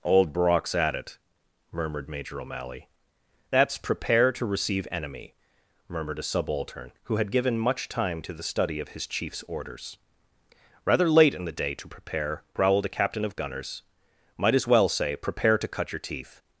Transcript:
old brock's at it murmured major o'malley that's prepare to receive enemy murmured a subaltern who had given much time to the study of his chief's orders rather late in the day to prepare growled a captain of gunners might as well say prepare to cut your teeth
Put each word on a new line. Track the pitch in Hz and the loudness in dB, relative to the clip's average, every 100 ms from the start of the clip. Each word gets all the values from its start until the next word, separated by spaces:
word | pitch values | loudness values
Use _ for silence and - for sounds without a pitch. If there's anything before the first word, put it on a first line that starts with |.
old | 87 95 87 | 6 6 6
brock's | 78 87 85 - | 2 4 4 2
at | 90 78 | 0 0
it | 76 - - _ _ _ _ _ | -2 -10 -18 _ _ _ _ _
murmured | 82 80 76 69 | -6 -4 -6 -8
major | 73 69 69 | -10 -8 -10
o'malley | 65 65 64 64 - _ _ _ _ _ _ | -10 -10 -10 -12 -16 _ _ _ _ _ _
that's | 131 139 - | 4 4 0
prepare | - 110 - 117 127 | -4 -4 2 4 4
to | 123 | 2
receive | 110 98 - 95 92 | -4 -2 -2 -4 -4
enemy | 87 73 65 55 _ _ _ _ _ _ | -8 -8 -10 -14 _ _ _ _ _ _
murmured | 82 76 73 | -6 -6 -6
a | |
subaltern | - 90 78 73 67 - 62 _ | -4 -4 -2 -4 -6 -10 -14 _
who | - 110 | -4 -2
had | 104 | 0
given | 123 127 117 | 0 0 0
much | 113 135 - | 0 -2 -4
time | - 98 82 | -2 -2 -4
to | 80 | -8
the | 80 | -10
study | - - 87 76 | -6 -2 -2 -2
of | - | -8
his | 78 | -10
chief's | - - 80 - | -8 -6 -8 -10
orders | - 80 65 62 - - _ _ _ _ _ _ _ _ | -8 -8 -8 -12 -14 -16 _ _ _ _ _ _ _ _
rather | - 127 170 | 2 4 6
late | 160 156 | 8 8
in | 82 | 6
the | 87 | -6
day | 78 71 | -4 -6
to | 71 - | -6 -12
prepare | - - 80 73 76 _ | -16 -6 -4 -4 -6 _
growled | - 95 98 98 | 2 4 4 0
a | |
captain | - 101 110 | 0 0 0
of | 104 | -4
gunners | - 73 65 71 - _ _ _ _ _ - | -4 -6 -6 -10 -14 _ _ _ _ _ 0
might | 98 | 2
as | 131 120 | 4 6
well | 120 95 | 6 6
say | - 76 | 2 -2
prepare | 73 - - 113 110 | -2 -6 0 2 2
to | - | 0
cut | - 87 | -6 -6
your | 78 | -6
teeth | - 69 - - _ _ | -8 -10 -12 -20 _ _